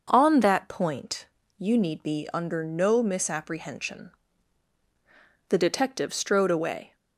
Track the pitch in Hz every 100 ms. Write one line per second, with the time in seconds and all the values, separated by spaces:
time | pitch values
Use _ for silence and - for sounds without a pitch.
0 | - 240 302 302 202 185 - - 170 135
1 | - - - _ _ _ 185 240 175 156
2 | 156 151 - 170 170 165 160 160 196 233
3 | 226 185 - 156 - 160 - 123 - -
4 | - _ _ _ _ _ _ _ _ _
5 | _ - _ _ _ 185 175 - 262 -
6 | 143 - - 202 190 165 165 87 - _
7 | _